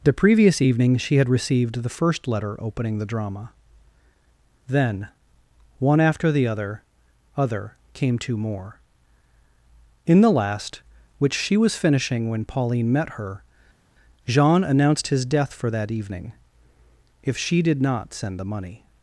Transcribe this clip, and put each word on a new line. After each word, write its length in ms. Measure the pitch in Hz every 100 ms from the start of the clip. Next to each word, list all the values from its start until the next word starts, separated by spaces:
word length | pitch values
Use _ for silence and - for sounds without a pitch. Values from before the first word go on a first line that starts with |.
The 100 | 151
previous 500 | - 196 220 208 -
evening 340 | 135 117 123 123
she 200 | - 139
had 120 | 123
received 540 | 123 - 127 120 120
the 60 | 120
first 380 | - 165 160 -
letter 300 | 110 104 -
opening 380 | 110 - 113 107
the 80 |
drama; 460 | 104 113 104 98 117 _ _ - _ _ _ _ _ _ _ _ -
then, 420 | 139 127 98 101 _ _ _ _ _ _ _
one 220 | 131 151
after 320 | 160 156 165
the 160 | 147 120
other 340 | 107 101 110 _ _ _ _ _ -
other, 380 | 135 107 101 _ _
came 240 | - 135 120
two 180 | -
more; 440 | 110 110 101 95 - _ _ _ _ _ _ _ _ _ - _ _ -
in 140 | 180
the 100 | 226
last, 500 | 147 101 104 - - _ - _ _
which 160 | 139
she 200 | - -
was 200 | 202 220
finishing 540 | - 170 139 - 120 113
when 160 | 113
Pauline 460 | 107 135 120 120 117
met 180 | 135 160
her, 340 | - 101 98 _ _ _ _ _ _ _ _ -
Jean 380 | 123 147 175
announced 440 | 185 135 147 151 -
his 200 | 139 127
death 260 | 147 135
for 180 | - 120
that 220 | 110 104
evening, 400 | 113 101 92 113 - _ _ _ _ _ _ _ _
if 140 | - 123
she 240 | - 175
did 220 | 165 143
not 320 | 135 120 -
send 260 | - 104 92
the 60 | 95
money. 400 | 104 90 92 _ _